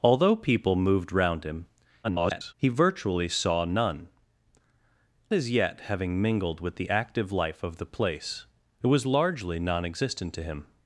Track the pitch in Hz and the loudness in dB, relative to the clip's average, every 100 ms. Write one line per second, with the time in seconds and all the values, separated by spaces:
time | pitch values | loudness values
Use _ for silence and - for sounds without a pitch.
0 | 120 127 185 220 147 117 - 92 92 98 | 6 6 4 4 2 2 4 2 4 2
1 | 85 92 90 82 80 80 87 _ _ _ | 2 2 2 0 -6 -10 -12 _ _ _
2 | 113 87 87 87 - - 135 123 180 185 | -4 0 0 -2 -6 -2 0 2 2 2
3 | 104 90 87 - 95 85 85 98 113 73 | -2 0 0 0 0 0 0 0 0 -2
4 | 85 _ _ _ _ _ _ _ _ _ | -12 _ _ _ _ _ _ _ _ _
5 | _ _ _ 202 120 120 90 - - 98 | _ _ _ -2 2 2 0 -2 -6 -4
6 | 92 90 110 110 90 80 87 - 90 101 | -2 0 2 0 -2 -2 -6 -6 -2 -2
7 | 117 - 98 95 80 - 87 82 - - | -2 -4 -2 -2 -2 -4 -8 -8 -12 -2
8 | 104 76 - - - _ _ _ 123 139 | -2 -2 -8 -12 -16 _ _ _ 2 2
9 | 127 139 175 151 90 85 87 87 87 82 | 2 2 0 -2 -6 -2 0 -2 -2 -4
10 | 131 - 87 85 80 73 - _ | -6 -4 -8 -6 -8 -8 -12 _